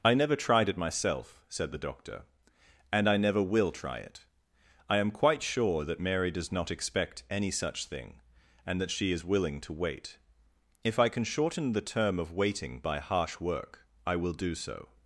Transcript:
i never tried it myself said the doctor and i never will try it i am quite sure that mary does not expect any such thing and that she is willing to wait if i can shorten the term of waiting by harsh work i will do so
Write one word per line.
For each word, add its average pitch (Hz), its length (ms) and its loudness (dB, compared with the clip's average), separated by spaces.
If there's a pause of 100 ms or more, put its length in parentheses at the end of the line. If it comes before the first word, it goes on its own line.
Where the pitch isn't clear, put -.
i 117 120 8
never 147 200 4
tried 113 320 6
it 92 120 -2
myself 82 720 -2
said 78 220 -4
the 73 60 -8
doctor - 440 -8 (680)
and 107 160 4
i 101 100 4
never 104 240 4
will 95 280 4
try 64 280 -8
it - 260 -16 (640)
i 104 100 2
am 104 140 2
quite 147 300 2
sure 90 420 0
that 80 160 -4
mary 92 320 0
does 85 220 -4
not 90 180 -2
expect - 580 -4
any 101 220 -2
such - 360 -6
thing 65 340 -12 (440)
and 92 160 -2
that 92 120 -2
she 95 200 0
is 85 140 -2
willing 87 360 0
to - 120 -12
wait 78 460 -6 (640)
if 113 160 0
i 117 100 6
can 120 140 -2
shorten 151 500 0
the 104 80 2
term 101 380 0
of 82 120 -4
waiting 87 480 -2
by 76 200 -2
harsh 87 400 -2
work - 480 -4 (180)
i 90 100 0
will 87 180 0
do 85 200 -2
so - 360 -10 (160)